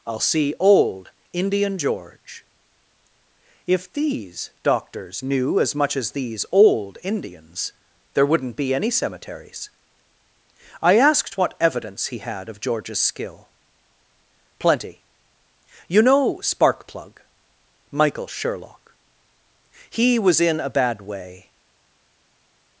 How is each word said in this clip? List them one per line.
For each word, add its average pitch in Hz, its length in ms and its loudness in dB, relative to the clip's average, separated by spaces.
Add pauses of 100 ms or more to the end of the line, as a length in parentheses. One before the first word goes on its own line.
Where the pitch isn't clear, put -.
I'll 113 140 -6
see 147 400 0
old 127 500 4 (220)
Indian 196 460 -2
George. 113 680 -6 (1200)
If 180 240 0
these 147 600 -4 (120)
doctors 113 580 -2
knew 135 380 0
as 131 160 0
much 143 220 0
as 120 140 -4
these 117 400 -8
old 131 520 6
Indians, 87 720 -8 (400)
there 139 120 4
wouldn't 127 320 0
be 131 160 -2
any 180 180 -2
cemeteries." 90 800 -8 (1120)
I 185 160 6
asked 285 420 2
what 185 240 0
evidence 120 460 -2
he 117 120 -8
had 101 300 -8
of 104 120 -14
George's 113 400 -4
skill. 95 480 -6 (1120)
"Plenty. 120 440 0 (840)
You 202 160 4
know 262 400 2
Sparkplug - 760 -2 (720)
(Michael 143 360 0
Sherlock)? - 720 -8 (920)
He 240 300 2
was 190 220 4
in 165 180 2
a 139 100 -4
bad 120 320 0
way. 92 520 -12 (1300)